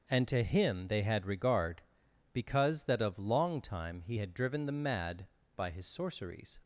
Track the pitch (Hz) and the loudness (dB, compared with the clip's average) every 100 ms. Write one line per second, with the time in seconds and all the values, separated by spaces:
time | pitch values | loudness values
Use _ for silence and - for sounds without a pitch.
0 | _ 127 127 127 101 170 185 92 92 107 | _ 2 4 2 4 4 4 2 0 2
1 | 101 107 92 98 127 110 82 82 - _ | 4 2 0 0 4 4 2 -4 -16 _
2 | _ _ _ 123 - 139 143 156 - 120 | _ _ _ -6 0 2 2 0 0 2
3 | 107 92 101 127 175 156 - 90 82 87 | 2 0 2 2 2 -2 -4 -6 -6 -8
4 | 87 117 101 87 127 147 143 143 147 104 | -4 -4 -4 -2 -2 0 -2 -2 -2 -2
5 | 85 90 92 _ _ - 90 85 - - | -2 -6 -12 _ _ -6 -6 -6 -10 -6
6 | 180 - 90 - - - | -6 -6 -10 -10 -14 -16